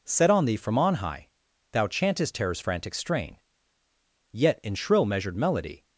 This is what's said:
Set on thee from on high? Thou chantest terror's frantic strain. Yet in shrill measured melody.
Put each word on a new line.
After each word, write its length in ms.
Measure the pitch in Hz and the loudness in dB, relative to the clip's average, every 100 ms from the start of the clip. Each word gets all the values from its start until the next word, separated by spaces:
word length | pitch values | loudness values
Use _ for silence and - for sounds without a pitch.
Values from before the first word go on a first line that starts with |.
Set 260 | - - 170 | -4 2 4
on 140 | 202 | 6
thee 120 | 131 107 | 4 0
from 220 | - 117 | 0 2
on 160 | 180 | 2
high? 340 | 151 90 69 - _ _ _ _ | 0 -4 -8 -14 _ _ _ _
Thou 140 | 117 104 | -2 -2
chantest 460 | - 196 196 156 | 0 -2 0 -4
terror's 260 | - 95 85 | -2 -2 -2
frantic 380 | - 90 92 | -4 -4 -6
strain. 460 | - - 160 82 - _ _ _ _ _ _ _ _ _ | -10 -4 -4 -4 -14 _ _ _ _ _ _ _ _ _
Yet 300 | 107 151 - | 2 2 2
in 140 | 110 98 | -6 -6
shrill 280 | - 208 | 2 2
measured 320 | 113 98 95 90 | 2 0 -4 -2
melody. 480 | 165 110 78 82 _ | -2 -2 -6 -14 _